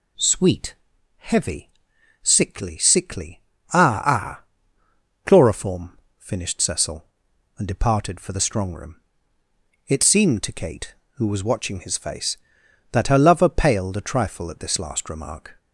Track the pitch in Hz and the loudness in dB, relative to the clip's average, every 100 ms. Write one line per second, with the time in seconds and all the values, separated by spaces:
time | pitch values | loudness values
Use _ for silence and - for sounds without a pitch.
0 | _ - - - 180 110 - - _ _ | _ -4 -2 2 2 0 -8 -16 _ _
1 | _ _ - 226 - 71 _ _ _ _ | _ _ -2 -2 -2 -10 _ _ _ _
2 | _ _ - - - - 92 80 - 92 | _ _ 0 2 2 -4 -12 0 2 2
3 | - - 78 87 _ _ _ 170 160 104 | 0 -12 -12 -16 _ _ _ 4 4 2
4 | - 120 - - _ _ _ _ _ _ | 0 0 -4 -14 _ _ _ _ _ _
5 | _ _ - 196 120 - 101 90 85 - | _ _ 6 8 8 4 -6 -8 -10 -16
6 | _ _ - 92 85 - - 85 - 80 | _ _ -8 -6 -6 -2 -2 0 -2 -4
7 | _ _ _ _ _ - 95 95 117 107 | _ _ _ _ _ -8 -8 0 0 0
8 | - 90 - 95 - 113 92 80 - - | -2 -12 -10 -6 -4 -2 -4 -8 -14 -18
9 | _ _ _ _ _ _ _ _ - 139 | _ _ _ _ _ _ _ _ -4 2
10 | - 202 202 107 - - 82 - - _ | 4 4 4 0 -4 -8 -10 -10 -14 _
11 | _ - 110 101 101 123 - 92 - - | _ -6 -4 -2 -2 -4 -4 -10 -8 -8
12 | - - - - _ _ _ _ _ 123 | -6 -6 -8 -8 _ _ _ _ _ -2
13 | - 139 151 165 180 - 160 101 95 101 | 4 6 6 6 4 4 2 2 -2 -8
14 | - 131 101 - 85 - 90 - 80 - | -4 -4 -4 -6 -12 -10 -6 -6 -4 -8
15 | - 80 - 80 - - _ | -8 -12 -10 -12 -16 -20 _